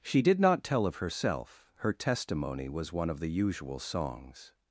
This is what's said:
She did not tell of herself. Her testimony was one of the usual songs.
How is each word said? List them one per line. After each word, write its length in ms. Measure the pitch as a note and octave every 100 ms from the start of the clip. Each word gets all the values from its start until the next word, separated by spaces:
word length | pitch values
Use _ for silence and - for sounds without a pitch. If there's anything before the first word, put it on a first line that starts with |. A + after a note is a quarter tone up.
She 200 | - C#3+
did 180 | D3 F#3+
not 240 | F#3+ F3+
tell 240 | - C3+ G2
of 100 | -
herself. 760 | F2 - F#2 C#2+ - - _ _
Her 140 | A2
testimony 760 | - - B2 - D#2 C#2 C2+ C2+
was 240 | D2+ D#2+
one 180 | E2+ E2+
of 100 | D2
the 120 | E2
usual 480 | E2+ G2+ F2 C#2 C2+
songs. 760 | - F2+ C#2+ A#1+ B1+ - - _ _